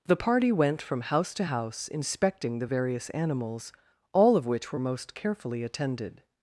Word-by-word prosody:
The 180 - +6
party 245 +6 +3
went 150 -7 +3
from 135 -5 -4
house 150 +7 0
to 200 - -1
house 115 -8 -4
inspecting 150 - -1
the 125 - -3
various 125 -2 -2
animals, 125 -7 -4 0.4
all 215 +5 +8
of 140 -10 0
which 120 -1 -2
were - - -4
most 130 0 -4
carefully 125 - -4
attended. 120 - -5
135 Hz, 170 wpm, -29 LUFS, 120-180 Hz, 0.4 s, all